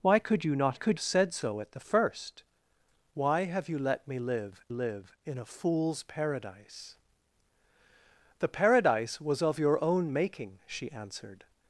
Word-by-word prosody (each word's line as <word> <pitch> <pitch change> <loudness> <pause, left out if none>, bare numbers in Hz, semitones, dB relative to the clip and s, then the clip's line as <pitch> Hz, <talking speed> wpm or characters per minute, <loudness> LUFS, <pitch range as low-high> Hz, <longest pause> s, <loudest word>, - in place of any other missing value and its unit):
"Why 195 +2 +7
could 215 -2 0
you 155 -3 +1
not 135 -2 +2
could 215 - 0
said 185 -1 +3
so 105 - -3
at 105 - -13
the - - -13
first; - - 0 0.7
why 150 +6 +2
have 185 0 -4
you 155 - -2
let 135 0 -2
me 130 -2 -6
live 115 -6 -5
live 115 -6 -6
in 150 -4 -7
a 120 - -10
fool's 160 - -1
paradise?" 125 -10 -7 1.4
"The - - +1
paradise 170 - +4
was 145 -3 -1
of 155 -2 +1
your 150 0 +3
own 170 -1 +2
making," 140 - -3
she - - -8
answered. 100 -2 -13
145 Hz, 155 wpm, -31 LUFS, 115-170 Hz, 1.4 s, Why